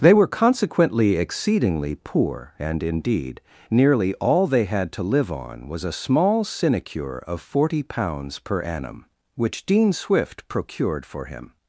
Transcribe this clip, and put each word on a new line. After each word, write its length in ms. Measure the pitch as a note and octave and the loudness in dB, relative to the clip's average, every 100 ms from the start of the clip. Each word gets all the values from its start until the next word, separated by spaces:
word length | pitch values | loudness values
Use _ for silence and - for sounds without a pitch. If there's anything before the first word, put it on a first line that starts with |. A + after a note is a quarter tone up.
They 120 | E3 | 8
were 100 | G#3+ | 8
consequently 880 | G3 - A#3 B3+ F#3 - E3 A2+ G#2 | 4 4 2 2 0 2 2 4 2
exceedingly 760 | F2 E2+ - - G#3+ A2+ D#2+ D2 | 2 -2 -2 0 2 2 0 -2
poor; 600 | D#2 - E3+ E2+ B1 B1 - | -6 -2 0 0 -2 -14 -8
and, 240 | D2+ D#2+ | -4 -2
indeed, 580 | E2 E2 G2 G2+ C2 B1 _ _ _ | -2 -2 -2 -2 -4 -12 _ _ _
nearly 440 | A2+ C#3 C3 F#2+ G2 | 4 4 4 0 0
all 320 | A2 E3 F#3+ | 0 2 2
they 160 | C3 | 0
had 300 | G2 G2+ F2 | 0 -2 -4
to 100 | - | -4
live 260 | F#2 C#3 G2+ | 0 0 0
on 380 | D2 A#1+ A#1 C2 | -6 -10 -14 -10
was 160 | E2 | -6
a 80 | F2 | -6
small 540 | - - C3+ F#3+ A3+ | -6 0 2 2 0
sinecure 720 | G#3 - E3 G#2 - D#2+ C#2 B1+ - | -4 -2 0 0 -4 -8 -8 -8 -8
of 140 | E2+ | -8
forty 420 | - C#3 D#3 D#3 | -4 0 0 -2
pounds 560 | - - F#2 D2 C#2+ - | -6 -4 -4 -4 -8 -12
per 220 | - F#2+ | -6 -4
annum, 440 | E2 D#2+ B1 A1+ - _ _ | -4 -6 -8 -12 -20 _ _
which 300 | - A2+ - | -4 -4 -4
Dean 260 | - G#3 A3 | 0 4 4
Swift 560 | F3 - F#3+ E2 - _ | 0 0 0 0 -10 _
procured 580 | G#2+ - - A2+ D2+ | -6 -6 -4 -2 -2
for 200 | C2 D2 | -8 -12
him. 260 | C2 B1+ A#1 _ | -10 -12 -14 _